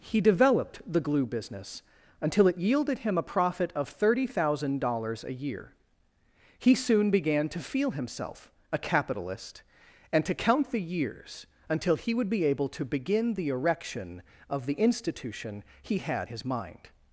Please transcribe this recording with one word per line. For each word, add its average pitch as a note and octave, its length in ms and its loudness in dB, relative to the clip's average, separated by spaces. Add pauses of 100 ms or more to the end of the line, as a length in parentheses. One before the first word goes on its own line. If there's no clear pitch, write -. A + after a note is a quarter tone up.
He - 160 0
developed G3+ 640 4 (100)
the E3 80 2
glue C#3+ 280 0
business G#2+ 560 -8 (380)
until F#3 260 4
it F3+ 120 2
yielded B3+ 420 0
him G3+ 180 0
a E3 60 0
profit F3+ 500 0
of C#3+ 160 -2
thirty A#3 360 2
thousand D3 540 0
dollars A#2 460 -2
a C3 80 -6
year. B2 400 -8 (840)
He B3+ 160 6
soon G#3 360 4
began D3+ 400 2
to F3+ 100 -6
feel C4+ 320 -2
himself - 580 -8 (220)
a D3+ 60 -2
capitalist, G#2 840 -4 (480)
and D#3 140 2
to F3 100 -2
count C4 380 2
the A3 100 -2
years E3 640 -6 (220)
until D#3 280 2
he A#3 180 -2
would A3+ 160 0
be G3 160 2
able C#3 240 2
to - 160 -6
begin G3 480 0
the E3+ 160 -2
erection B2+ 720 -4 (260)
of C3+ 180 -4
the C#3+ 80 -2
institution B2+ 920 -2 (180)
he G3+ 160 -2
had B2 320 -4
his A#2 220 -10
mind. A2+ 440 -8 (240)